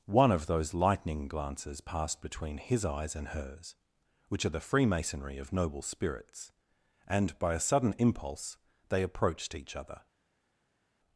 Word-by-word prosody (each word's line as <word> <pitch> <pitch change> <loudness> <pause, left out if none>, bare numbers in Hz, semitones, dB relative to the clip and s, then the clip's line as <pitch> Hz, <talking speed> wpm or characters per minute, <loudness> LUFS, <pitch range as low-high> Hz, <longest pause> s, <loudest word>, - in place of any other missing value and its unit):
One 125 +5 +8
of 80 -5 +2
those 80 -3 +1
lightning 85 -5 +2
glances 70 -1 -6
passed 80 -4 -3
between 75 -2 -7
his 125 - 0
eyes 75 -3 -2
and 75 -2 -7
hers 75 +2 -9 0.5
which - - -1
are - - +1
the - - -3
freemasonry 85 - +2
of 70 0 -11
noble 85 -7 0
spirits, - - -5 0.6
and, 100 0 +1
by 85 -2 +2
a - - -2
sudden 125 - +4
impulse, 115 -12 +1 0.3
they 95 - +3
approached 95 - -1
each 70 - -10
other. - - -10
80 Hz, 145 wpm, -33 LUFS, 75-100 Hz, 0.6 s, One